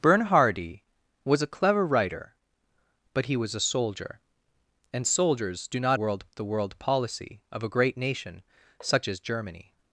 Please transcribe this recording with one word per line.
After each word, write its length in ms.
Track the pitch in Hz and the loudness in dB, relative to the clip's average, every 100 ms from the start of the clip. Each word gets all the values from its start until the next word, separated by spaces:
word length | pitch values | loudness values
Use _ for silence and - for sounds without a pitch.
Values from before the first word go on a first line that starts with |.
Bernhardi 800 | 156 202 208 180 123 92 85 90 _ _ _ _ | 6 4 6 6 6 2 -8 -12 _ _ _ _
was 200 | 131 143 | 2 2
a 40 | 147 | 2
clever 380 | - 185 208 | 0 2 2
writer, 480 | 180 127 95 82 - _ _ _ _ _ _ _ _ | 2 2 0 -6 -14 _ _ _ _ _ _ _ _
but 140 | - 127 | -4 -2
he 100 | 131 | -2
was 160 | 110 | -2
a 60 | 107 | -2
soldier, 600 | - 131 113 98 101 - _ _ _ _ _ _ _ | -2 0 -2 -4 -12 -14 _ _ _ _ _ _ _
and 140 | 123 | -4
soldiers 640 | 127 - 180 127 101 90 - | -2 2 4 2 -2 -6 -6
do 120 | 127 | -2
not 200 | 127 | 0
world 320 | 127 107 98 - | 2 0 -2 -8
the 100 | - | -10
world 320 | 104 107 101 - | -4 -2 -4 -4
policy 600 | - 135 120 - - 107 _ | 0 0 0 -8 -12 -16 _
of 100 | 110 | -8
a 60 | 110 | -2
great 280 | 123 127 - | 2 2 2
nation 460 | 131 131 - 87 _ _ _ _ | -6 -6 -10 -16 _ _ _ _
such 240 | - 135 - | 0 0 0
as 140 | 95 | -6
Germany. 520 | - 117 104 87 - _ _ | -4 -6 -6 -14 -20 _ _